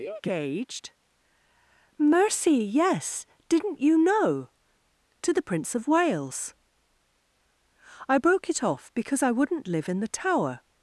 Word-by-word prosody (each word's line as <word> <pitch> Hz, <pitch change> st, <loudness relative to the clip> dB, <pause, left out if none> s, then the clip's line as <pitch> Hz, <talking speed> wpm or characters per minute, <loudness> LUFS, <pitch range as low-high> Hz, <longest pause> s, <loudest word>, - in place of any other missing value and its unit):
"Engaged? 195 Hz, -, -6 dB, 1.1 s
Mercy, 330 Hz, +1 st, +4 dB
yes! 280 Hz, -, 0 dB, 0.2 s
Didn't 335 Hz, -1 st, 0 dB
you 320 Hz, +4 st, +5 dB
know? 325 Hz, -, +2 dB, 0.7 s
To 345 Hz, -, +2 dB
the 365 Hz, -, +1 dB
Prince 175 Hz, -, -4 dB
of 235 Hz, -2 st, -4 dB
Wales. 180 Hz, -, 0 dB, 1.5 s
I 265 Hz, 0 st, +4 dB
broke 350 Hz, +4 st, +2 dB
it 340 Hz, -, -1 dB
off -, -, -3 dB
because 255 Hz, +4 st, -2 dB
I 265 Hz, -3 st, +3 dB
wouldn't 290 Hz, -, -1 dB
live 165 Hz, -2 st, -4 dB
in 180 Hz, +1 st, -2 dB
the 220 Hz, -, -3 dB
Tower." 240 Hz, -, -2 dB
280 Hz, 120 wpm, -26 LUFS, -, 1.5 s, you